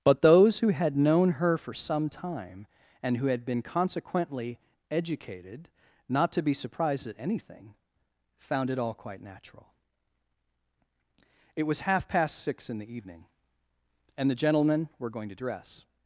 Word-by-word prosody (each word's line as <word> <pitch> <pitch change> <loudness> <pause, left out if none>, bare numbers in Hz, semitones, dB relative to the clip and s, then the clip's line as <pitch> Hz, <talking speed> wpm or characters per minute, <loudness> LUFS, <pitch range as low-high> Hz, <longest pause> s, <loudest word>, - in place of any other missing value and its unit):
But 140 -1 +6
those 190 +7 +9
who 225 - +3
had 160 -7 0
known 160 +6 +5
her 170 0 +1
for - - -12
some 155 -1 -1
time, 105 - -10 0.4
and 125 -1 0
who 135 - -2
had 125 -3 -1
been 120 -2 -2
consequently 170 -7 -3 0.3
educated 155 - -6 0.4
not 155 +6 +2
to 175 - 0
be 145 -2 +1
surprised 140 -2 -3
at 110 - -10
anything, 160 - -7 0.6
found 130 -1 -2
it 130 - -3
all 115 -2 -2
quite 100 -2 -14
natural. 95 -1 -20 1.9
It 155 - -1
was 155 -1 -1
half 190 -1 +1
past 165 -5 0
six 145 -3 -6
in 115 -3 -6
the 110 +3 -12
evening, 95 -8 -14 0.9
and 135 0 +1
the 135 - +1
gentlemen 155 +3 +2
were 120 -3 -6
going 110 -2 -9
to 95 - -14
dress. 125 0 -8
140 Hz, 155 wpm, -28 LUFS, 120-165 Hz, 1.9 s, those